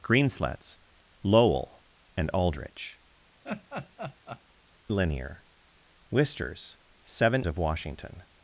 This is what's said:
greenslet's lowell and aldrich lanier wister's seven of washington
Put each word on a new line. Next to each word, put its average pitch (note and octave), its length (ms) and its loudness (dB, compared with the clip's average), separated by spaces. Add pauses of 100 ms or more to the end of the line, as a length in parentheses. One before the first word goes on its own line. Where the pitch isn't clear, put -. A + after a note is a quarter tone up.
greenslet's - 760 0 (440)
lowell G2 600 4 (340)
and D#2 140 -2
aldrich - 720 -2 (1900)
lanier D#2 540 -2 (680)
wister's - 680 -2 (260)
seven A#2 420 2
of D#2+ 120 -2
washington D#2+ 640 -4 (220)